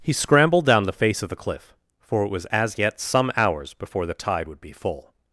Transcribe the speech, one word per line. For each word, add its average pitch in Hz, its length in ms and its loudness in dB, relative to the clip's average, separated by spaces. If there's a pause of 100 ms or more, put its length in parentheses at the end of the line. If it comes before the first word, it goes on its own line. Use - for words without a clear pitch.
He 151 120 -2
scrambled 160 520 4
down 113 180 6
the 95 100 -2
face 110 280 0
of 95 80 -8
the 104 60 -10
cliff, - 380 -10 (260)
for 107 240 -2
it 101 80 -4
was 90 140 -6
as 110 320 -2
yet 104 220 -2
some 131 360 0
hours 82 400 0
before - 300 -6
the 82 80 -6
tide 82 360 -4
would 76 140 -18
be - 100 -16
full. - 420 -10 (200)